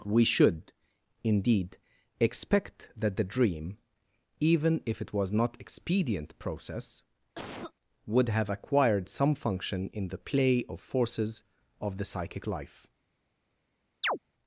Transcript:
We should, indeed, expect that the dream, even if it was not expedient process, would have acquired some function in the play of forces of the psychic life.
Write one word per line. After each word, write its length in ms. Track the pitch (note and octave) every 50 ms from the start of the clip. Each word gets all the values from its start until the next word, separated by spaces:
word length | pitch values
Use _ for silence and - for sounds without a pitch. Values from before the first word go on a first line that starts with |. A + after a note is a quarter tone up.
| -
We 220 | G#2 G#2 A#2 A#2
should, 460 | - - - D#3 A2+ E2+ D#2+ - - _ _ _ _ _ _ _ _ _ _ -
indeed, 540 | A2+ G#2+ G2+ F#2+ B2 A2+ G2+ F2+ F#2 - _ _ _ _ _ _ _ _ _
expect 720 | A#2+ A2+ - - - _ - G3+ - - _ - - - -
that 200 | G#2+ G#2 G#2+ G2
the 60 | - G2+
dream, 540 | G2 - B2+ B2 G#2 E2+ D#2 D#2 F2+ G2+ _ _ _ _ _ _ _ _ _ _ _ _ _
even 420 | D3+ D#3+ E3 D3+ D3 E3 E3 - -
if 140 | A#2 A2 -
it 140 | G#2 - -
was 180 | G2+ G2 F#2
not 260 | G#2 G#2+ A#2 A#2+ - -
expedient 800 | - - - - _ - F3+ G3+ E3+ B2+ G#2 D#2+ D2+ - - _
process, 640 | - G2+ D#2+ D#2 - - E2 A2+ - - - - _ _ _ _ _ _ _ - - - - - - D#4+ _ _ _ _ _ _ _
would 240 | - G#2+ B2 B2 A2
have 180 | G#2+ A2 G#2+ G#2
acquired 640 | G2 - - - C#3 C#3+ C#3 A#2+ G#2+ G2 F2+ -
some 240 | - - C#3 D3+
function 580 | D3 - - A#2 F#2+ F#2+ - - G#2 F#2 F#2+ -
in 160 | - A2 G2 F2
the 100 | F#2 -
play 460 | _ - - C#3 C3+ C3 B2+ B2 - -
of 100 | F#2+ F#2+
forces 640 | - - - B2+ A#2+ A2+ - - A2 A2 A2+ - _ _ _ _ _ _ _ _
of 160 | G#2+ G2+ G2
the 80 | F#2+ G2+
psychic 420 | - - F#2 F2 - - - -
life. 400 | A2 F#2+ D2+ D2 - - - - _ _ _ _ _ _ _ _ _ _ _ _ _ _ _ _ _ _ _ _ _ _ _ - - - - _ _ _ _ _